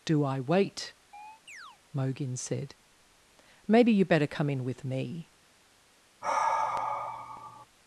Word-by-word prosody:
"Do 155 Hz, -3 st, +2 dB
I 135 Hz, -1 st, -2 dB
wait?" 195 Hz, -, 0 dB, 1.0 s
Mogin 135 Hz, -2 st, -4 dB
said. 140 Hz, +2 st, -6 dB, 0.9 s
"Maybe 235 Hz, +2 st, +7 dB
you 195 Hz, -3 st, +6 dB
better 160 Hz, -5 st, +4 dB
come 155 Hz, 0 st, -2 dB
in 135 Hz, -3 st, -3 dB
with 130 Hz, 0 st, -7 dB
me." 130 Hz, +6 st, -6 dB
145 Hz, 90 wpm, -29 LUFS, 130-175 Hz, 1.0 s, Maybe